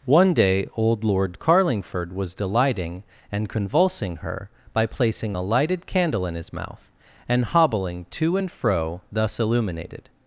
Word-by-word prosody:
One 175 +8 +6
day 95 - +3
old 115 -1 +1
Lord 95 -4 0
Carlingford 120 - +2
was 95 -1 -5
delighting 95 -3 -1 0.3
and 105 +1 -2
convulsing 110 - +1
her 100 +1 -8 0.2
by 110 0 +2
placing 110 -3 -1
a 90 - -3
lighted 150 - +1
candle 165 - 0
in 85 -1 -5
his 85 - -8
mouth, - - -10 0.4
and 125 0 +2
hobbling 105 - +1
to 165 +4 +1
and 190 -2 -1
fro 85 - -1
thus 110 +1 0
illuminated. 110 -7 -2
110 Hz, 145 wpm, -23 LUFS, 95-135 Hz, 0.4 s, One